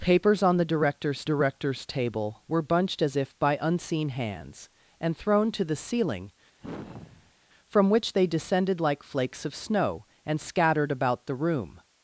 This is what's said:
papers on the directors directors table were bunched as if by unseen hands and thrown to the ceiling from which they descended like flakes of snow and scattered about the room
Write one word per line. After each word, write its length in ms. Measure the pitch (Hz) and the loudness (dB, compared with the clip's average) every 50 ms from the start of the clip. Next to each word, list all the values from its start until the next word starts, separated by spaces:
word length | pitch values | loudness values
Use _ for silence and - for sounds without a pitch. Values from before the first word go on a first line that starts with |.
papers 400 | - 180 180 175 - 208 214 185 | 4 4 4 4 4 4 2 4
on 160 | 202 180 180 | 4 4 4
the 80 | 175 170 | 4 2
directors 600 | 156 165 151 156 143 - _ - 151 135 - | 2 2 2 2 0 0 _ -4 -4 -4 -2
directors 640 | - - 151 143 151 135 - _ - 139 131 - - | -2 -2 2 2 2 0 0 _ -4 -4 -4 -4 -10
table 560 | - - 143 123 120 110 113 107 104 107 - _ | -8 -4 -2 -2 -2 -2 -2 -4 -4 -6 -10 _
were 140 | - 156 165 | -2 -2 -2
bunched 400 | 156 - 170 175 185 180 - - | 0 2 2 2 2 0 0 0
as 140 | 170 143 131 | -2 0 0
if 220 | 143 135 - _ _ | -2 -2 -2 _ _
by 180 | 151 143 147 143 | 2 2 2 2
unseen 500 | - 160 175 170 - - 170 156 156 147 | 0 0 0 0 -2 -2 -2 -2 -2 -2
hands 600 | 120 131 120 107 98 80 71 67 - - - _ _ _ _ _ _ _ | -4 -4 -4 -4 -6 -8 -12 -14 -16 -18 -20 _ _ _ _ _ _ _
and 180 | - 165 160 | -4 -4 -4
thrown 380 | - - 208 208 208 214 226 - | -2 0 2 2 2 2 0 -2
to 100 | - 190 | -2 -2
the 140 | 156 156 | -2 -2
ceiling 560 | 143 - - 240 240 220 156 107 90 92 101 _ _ _ _ _ _ - - - - - - - - - - - - _ _ _ _ _ _ _ _ _ | -6 -4 -4 -2 0 0 0 -2 -4 -8 -12 _ _ _ _ _ _ -14 -12 -12 -12 -12 -14 -16 -18 -18 -20 -20 -20 _ _ _ _ _ _ _ _ _
from 220 | _ - 214 196 196 | _ 4 4 6 6
which 240 | 208 233 - - - | 4 2 2 0 2
they 120 | 196 185 | 2 2
descended 540 | 170 165 160 - - 196 185 190 185 190 165 | 2 2 -4 -2 0 0 0 2 0 0 0
like 240 | 165 147 147 - - | 0 0 0 -2 -6
flakes 400 | - - 139 127 127 - - - | -4 -2 -2 -2 -2 -4 -8 -8
of 100 | 151 - | -8 -8
snow 520 | - - - 214 202 156 107 85 92 - _ _ _ _ | -8 -6 -2 0 0 0 0 -2 -6 -12 _ _ _ _
and 160 | 156 151 151 | -4 -4 -4
scattered 500 | - - - 185 170 160 156 151 147 143 | -4 -4 0 2 2 4 4 2 0 0
about 360 | 143 127 143 123 123 - _ | 0 0 0 0 0 -2 _
the 100 | - 135 | -8 -6
room 460 | 123 151 170 165 135 98 78 - 87 _ _ _ _ | -2 -2 -2 -2 -2 -4 -6 -12 -20 _ _ _ _